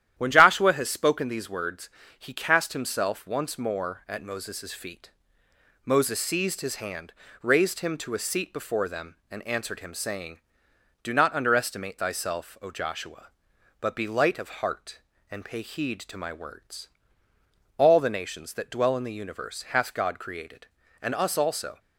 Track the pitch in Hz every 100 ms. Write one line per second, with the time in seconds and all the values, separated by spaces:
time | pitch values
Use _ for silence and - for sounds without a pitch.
0 | _ _ 127 147 175 - 196 147 123 -
1 | 151 151 131 117 98 95 87 92 - -
2 | - - - - - 165 - 143 123 -
3 | 98 110 - 123 151 - 117 98 90 92
4 | - 101 101 98 98 98 95 - 90 85
5 | - _ _ _ _ _ _ _ - 135
6 | 135 117 - 170 190 - 139 - 107 87
7 | 85 _ - - 117 143 185 - 170 160
8 | - 110 - 185 185 143 - 110 95 85
9 | 85 - _ 101 113 117 - 95 90 85
10 | 113 101 85 82 _ _ _ _ _ _
11 | - 123 156 156 123 120 - 104 98 -
12 | 92 90 92 85 - - 95 87 80 82
13 | 82 78 - _ _ _ _ _ 107 113
14 | 110 113 156 - 101 - 104 - - -
15 | _ _ _ 101 - 117 107 - 143 107
16 | - 101 85 80 80 - _ - - _
17 | _ _ _ _ _ _ _ - 147 165
18 | 131 104 90 85 80 - - 120 123 127
19 | 123 107 98 - 64 - - 127 123 -
20 | 92 87 - 85 80 - - _ _ _
21 | 113 127 185 - 151 - - - _